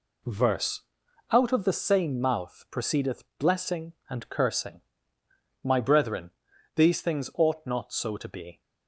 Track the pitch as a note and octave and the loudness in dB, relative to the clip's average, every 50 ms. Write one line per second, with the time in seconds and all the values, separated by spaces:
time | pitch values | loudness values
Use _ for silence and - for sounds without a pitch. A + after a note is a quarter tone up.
0 | _ _ _ _ _ A#2+ G#2 G2 B2 A2+ G2 - - - - - _ _ _ _ | _ _ _ _ _ -8 -2 0 2 2 2 0 -4 -6 -6 -10 _ _ _ _
1 | _ _ _ _ _ _ - B3 B3+ - C4 A3+ F#3 G3+ - - - - G3+ F#3+ | _ _ _ _ _ _ 4 4 4 4 0 0 0 0 -2 -2 0 2 2 2
2 | F3+ D3+ C3 B2 B2+ C3 B2 F#2+ F2+ - - - - _ - B2+ A#2 - - C#3+ | 2 0 -2 0 0 0 0 0 -4 -8 -14 -20 -20 _ -6 -6 -4 -2 -2 0
3 | C3 C3+ B2 - - _ _ _ C3+ E3 F#3 F3+ - - F3+ E3 D#3+ E3 - _ | 0 -2 -4 -6 -10 _ _ _ 0 0 0 0 -2 -6 -6 -6 -6 -12 -16 _
4 | _ - C3+ A#2+ - _ - - C3+ A#2 - - - G2+ D#2+ F2 _ _ _ _ | _ -8 -8 -8 -8 _ -2 0 0 0 0 -4 -8 -8 -14 -16 _ _ _ _
5 | _ _ _ _ _ _ _ _ _ _ _ _ - C3 C3 B2+ A#2 C3+ D3 D3+ | _ _ _ _ _ _ _ _ _ _ _ _ -2 0 0 2 4 4 4 4
6 | B2+ A2+ G#2+ F#2 E2+ F2 _ _ _ _ _ _ _ _ _ - D#3 E3+ E3+ - | 4 2 -4 -6 -8 -10 _ _ _ _ _ _ _ _ _ 4 4 4 4 0
7 | - F3 D#3 C#3+ B2+ - _ - D#3+ D#3 D#3 - _ B2+ B2 B2 A2 _ - - | -4 -4 -4 -4 -6 -6 _ 2 2 2 2 -2 _ -4 -4 -4 -4 _ -8 -6
8 | - A2+ G#2+ G2 - F#2+ - F#2+ E2+ F2 F2 _ _ _ _ _ _ | -4 -4 -6 -6 -8 -10 -10 -10 -12 -12 -16 _ _ _ _ _ _